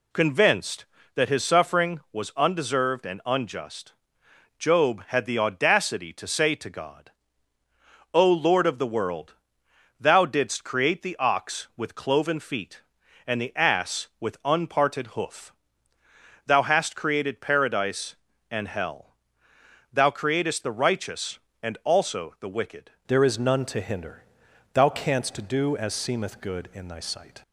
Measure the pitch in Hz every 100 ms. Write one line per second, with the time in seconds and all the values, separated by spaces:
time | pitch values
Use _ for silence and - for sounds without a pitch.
0 | _ - 160 135 208 104 - - - _
1 | _ - 127 135 - 170 175 175 170 165
2 | _ 107 - - 151 180 127 135 131 131
3 | 92 98 123 135 110 92 76 - - _
4 | _ _ _ - _ _ 151 175 139 107
5 | - 127 117 117 107 95 151 202 - 104
6 | 85 - 98 - 156 147 101 87 78 71
7 | - _ _ _ _ _ _ _ _ -
8 | _ 160 185 170 156 180 170 131 127 113
9 | 92 82 76 _ _ _ _ _ _ _
10 | 127 185 175 143 131 - - 127 135 185
11 | 190 - 127 95 - - - - 110 -
12 | - 143 156 156 - 131 82 - _ _
13 | _ - - 120 120 - 160 98 87 -
14 | - _ 113 - 139 165 165 - 147 139
15 | 113 117 95 - - _ _ _ _ _
16 | _ _ - - - 139 120 156 - -
17 | 156 147 143 131 - 143 131 107 98 95
18 | - - _ _ _ 113 101 107 87 69
19 | - _ _ _ _ _ _ - _ 135
20 | 143 - 151 160 160 151 131 110 147 185
21 | - 82 - - _ _ 113 107 147 180
22 | - 98 80 _ 101 104 101 73 - _
23 | - 131 135 113 123 135 127 113 95 98
24 | 78 - _ _ _ _ _ - 143 151
25 | - 131 - - 101 131 143 143 107 -
26 | - 120 101 - 98 90 85 98 92 82
27 | - - 87 - _